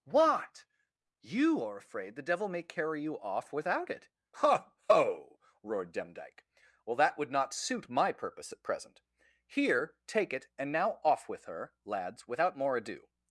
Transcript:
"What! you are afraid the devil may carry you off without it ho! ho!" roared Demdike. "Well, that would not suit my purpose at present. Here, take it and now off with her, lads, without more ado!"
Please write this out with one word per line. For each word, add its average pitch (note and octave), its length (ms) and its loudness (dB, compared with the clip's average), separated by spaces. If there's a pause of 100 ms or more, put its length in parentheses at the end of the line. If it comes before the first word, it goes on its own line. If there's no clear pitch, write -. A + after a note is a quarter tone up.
"What! A#3+ 600 2 (560)
you B3 420 2
are G#2 140 -6
afraid G2+ 380 -10
the C#3+ 80 -10
devil F3 240 0
may F3 160 -4
carry D#3 400 -4
you D3+ 160 -4
off G#2 340 -4
without F#3 360 -2
it - 200 -10 (240)
ho! - 400 4 (140)
ho!" G2+ 520 4 (220)
roared G2 300 -4
Demdike. F2 520 -10 (420)
"Well, A#2 100 -2
that D3 220 4
would C#3+ 140 -4
not C3+ 220 0
suit - 360 -6
my D#3 220 2
purpose - 400 -10
at - 120 -18
present. - 380 -6 (460)
Here, E3 500 0 (100)
take G3 260 -2
it - 240 -8
and C#3 140 -6
now E3+ 320 -2
off - 260 2
with G2 160 -10
her, F#2+ 280 -10 (120)
lads, G2+ 420 -6
without D3+ 300 0
more C3+ 200 0
ado!" G#2 320 -8 (220)